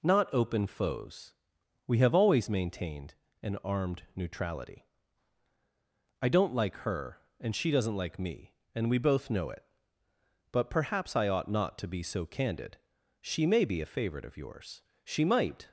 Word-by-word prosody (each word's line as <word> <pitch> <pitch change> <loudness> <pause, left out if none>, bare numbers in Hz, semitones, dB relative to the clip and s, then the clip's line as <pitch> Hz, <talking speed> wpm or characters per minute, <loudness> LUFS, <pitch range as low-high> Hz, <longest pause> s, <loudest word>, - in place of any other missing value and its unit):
'Not 190 +3 +5
open 115 -4 +2
foes; 100 - -5 0.5
we 120 -2 +2
have 125 +5 +6
always 180 - +6
maintained 85 -7 -4 0.3
an 100 -1 -3
armed 95 -3 -3
neutrality. 85 -2 -6 1.4
I - - +5
don't 180 +3 +5
like 110 -6 +1
her, - - -5 0.2
and 110 -2 -3
she 165 - +1
doesn't 120 -8 +2
like 90 -3 -4
me, 90 -3 -8 0.2
and 115 0 0
we 125 - +4
both 135 +1 +2
know 95 -8 -1
it. - - -13 0.9
But 120 -1 +1
perhaps 175 +6 -1
I 105 - +3
ought 95 +1 -1
not 105 -3 -1
to - - -6
be 90 0 -5
so 90 0 -4
candid. 130 +8 -4 0.4
She 160 - 0
may 225 +7 +6
be 90 - -1
a 80 - -4
favourite - - -4
of - - -16
yours.' - - -13 0.2
'She - - 0
might - - +2
110 Hz, 160 wpm, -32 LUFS, 90-135 Hz, 1.4 s, have